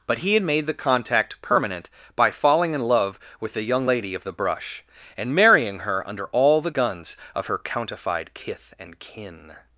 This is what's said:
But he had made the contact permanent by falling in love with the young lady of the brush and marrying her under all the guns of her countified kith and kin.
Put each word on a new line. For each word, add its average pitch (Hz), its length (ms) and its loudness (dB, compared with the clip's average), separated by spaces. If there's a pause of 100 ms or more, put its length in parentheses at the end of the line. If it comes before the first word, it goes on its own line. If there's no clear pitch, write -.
But 117 120 0
he 185 140 0
had 214 100 4
made 151 240 0
the 156 60 -4
contact 120 680 0
permanent 95 480 0 (260)
by 113 160 4
falling 160 420 2
in 143 80 -2
love 113 380 2 (200)
with 110 140 -8
the 110 100 -4
young 127 260 0
lady 117 300 0
of 92 100 -8
the 95 80 -6
brush - 520 -4 (320)
and 120 180 -4
marrying 156 460 4
her 95 280 -2
under 98 200 -8
all 147 340 4
the 170 80 -2
guns 101 480 -2 (180)
of - 120 -4
her 101 120 -2
countified 101 760 -6
kith - 440 -12
and 90 220 -18
kin. 80 540 -16 (240)